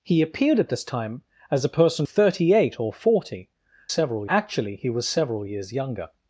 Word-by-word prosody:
He 165 -3 +3
appeared 280 - +2
at - - +1
this 125 -1 -3
time 115 0 -7 0.3
as 140 -2 +1
a 150 - -2
person 165 -2 +4
thirty 190 +2 +3
eight 215 - +3
or 110 -2 -3
forty, 210 - -1 0.4
several 115 -10 -1
actually 200 - -1
he 125 +6 -4
was 120 0 -2
several 115 -10 -1
years 100 0 -9
younger. 135 -3 -6
140 Hz, 180 wpm, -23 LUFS, 115-175 Hz, 0.4 s, person